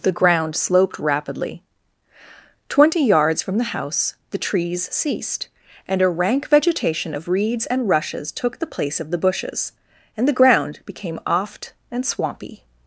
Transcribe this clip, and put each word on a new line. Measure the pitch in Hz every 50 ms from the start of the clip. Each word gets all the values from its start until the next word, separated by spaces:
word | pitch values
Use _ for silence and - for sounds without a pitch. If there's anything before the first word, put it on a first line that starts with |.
| -
The | 190
ground | 170 - 180 180 175 165 160 160 156
sloped | - - - 180 185 190 185 -
rapidly. | - 147 151 143 147 - - - - - - - 170 _ _ _ _ _ _ _ _ _ _ _ - - - - - - _ _ _ _ _
Twenty | - 285 285 320 - 339 285
yards | 233 185 156 151 156 160 160 -
from | - 185
the | 220 240
house | - - 151 139 147 151 - - - - _ _ _
the | - 185
trees | - - - 175 170 170 175 180 - -
ceased, | - - - 302 240 - - - - - - _ _ _ _ _ - - _
and | - 190 185
a | 185 185
rank | 170 165 175 190 247 277 -
vegetation | - 302 302 302 349 330 - - 170 160 - - 175
of | 151 151 165
reeds | 170 180 190 208 220 240 226 226
and | - 247 262 247 202
rushes | 170 151 160 - - 170 - -
took | - - - 247 - -
the | 320
place | - - - 156 143 - -
of | 156 156
the | 165
bushes, | 160 175 185 185 - - - - - - - _ _ _ _ _ _ _ _ _
and | - 240
the | 285 262
ground | - 254 262 220 151 143 147 151 - _
became | - - - - 170 165 - _
oft | - 170 180 202 208 - - - - _ _ _ _
and | 240 247 254
swampy. | - - - 160 143 - - - - 214 - _ _ _ _ _